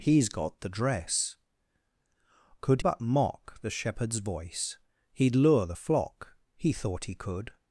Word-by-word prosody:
He's 150 -6 +6
got 80 -5 -6
the 100 - -6
dress 110 -2 0 1.2
could 130 -1 +3
but - - +1
mock 130 +4 0
The - - -4
Shepherd's 115 -1 -2
voice, 90 -5 -5 0.4
he'd 130 -2 +3
lure 135 -3 +7
the 85 0 -8
flock: 85 - -2 0.2
He - - +1
thought 90 0 -5
he 95 - -8
could. 95 +3 -8
110 Hz, 140 wpm, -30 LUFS, 90-130 Hz, 1.2 s, lure